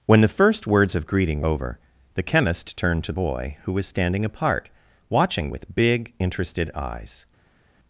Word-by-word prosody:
When 110 0 +9
the 110 - +7
first 210 - +3
words 100 -3 +4
of 85 -4 -2
greeting 85 -5 0
over, 75 -6 -2 0.4
the - - -2
Chemist 85 +1 +1
turned 85 -3 0
to - - -4
boy, 70 -6 -4
who 95 - -4
was 100 0 -1
standing 95 +2 -1
apart, 110 -1 -2 0.4
watching 70 - +2
with - - -12
big, 115 0 +2
interested 90 -1 -3
eyes. - - -9
95 Hz, 160 wpm, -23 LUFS, 80-105 Hz, 0.4 s, When